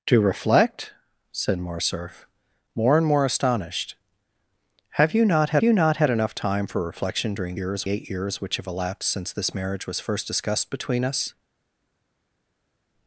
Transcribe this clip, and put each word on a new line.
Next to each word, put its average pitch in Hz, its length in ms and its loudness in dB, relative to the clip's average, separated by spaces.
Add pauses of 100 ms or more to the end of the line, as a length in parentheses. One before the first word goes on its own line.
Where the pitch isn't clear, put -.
"To 117 120 6
reflect?" 110 720 2 (380)
said - 280 -2
Morcerf, 87 680 -6 (500)
more 123 220 4
and 165 80 2
more 147 200 2
astonished; 120 680 -2 (960)
"have 160 220 4
you 226 120 4
not 156 240 4
had 147 140 4
you 233 120 4
not 160 240 4
had 147 140 4
enough 110 260 0
time 101 320 0
for 92 180 -2
reflection 95 480 -4
during 92 240 -4
years 95 320 -4
eight 101 220 -2
years 98 300 -4
which - 160 -4
have 92 100 -8
elapsed 90 440 -4
since 92 220 -6
this - 220 -6
marriage 95 320 -4
was 92 140 -6
first - 260 -4
discussed - 440 -4
between 127 340 -2
us?" - 300 -4 (1700)